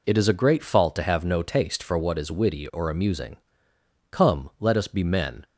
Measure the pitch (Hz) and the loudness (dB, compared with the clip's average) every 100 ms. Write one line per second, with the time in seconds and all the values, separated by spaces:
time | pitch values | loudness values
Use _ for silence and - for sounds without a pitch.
0 | - 107 104 95 131 160 - 107 82 - | 2 2 2 4 2 2 2 2 4 0
1 | 82 85 87 87 85 - 82 - - 85 | -2 0 0 -2 0 -2 -2 -6 -2 -2
2 | 85 80 76 85 110 73 71 - 82 80 | 0 -2 -4 0 0 0 -10 -6 -4 -2
3 | 101 78 62 - _ _ _ _ _ _ | -2 -2 -6 -14 _ _ _ _ _ _
4 | _ - 170 78 67 _ 107 110 - 101 | _ 2 4 4 -8 _ 0 0 -2 -2
5 | 87 92 69 60 - | 0 0 -2 -8 -20